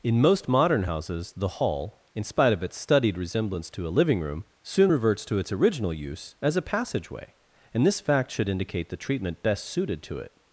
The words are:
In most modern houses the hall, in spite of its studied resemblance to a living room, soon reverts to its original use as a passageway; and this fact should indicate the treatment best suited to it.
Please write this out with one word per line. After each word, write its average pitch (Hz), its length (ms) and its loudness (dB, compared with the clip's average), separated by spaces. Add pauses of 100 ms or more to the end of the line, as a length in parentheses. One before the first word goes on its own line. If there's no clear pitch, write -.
In 117 160 4
most 175 280 4
modern 127 380 4
houses 85 520 -4
the 95 220 -4
hall, 82 480 -4 (100)
in 104 80 -4
spite 131 300 2
of 90 100 0
its - 140 -6
studied 120 400 2
resemblance 92 540 -4
to 87 160 -6
a 85 100 0
living 143 240 4
room, 76 240 -6 (160)
soon 190 300 2
reverts 113 380 2
to 104 120 0
its 95 140 -2
original 113 420 0
use 73 480 -10
as 151 140 0
a 185 60 0
passageway; - 760 -6 (360)
and 120 140 4
this 202 140 2
fact 139 320 0
should 101 160 0
indicate 92 420 -2
the - 60 -8
treatment 92 480 -4
best 107 220 0
suited 135 360 -4
to 73 160 -8
it. - 180 -12 (160)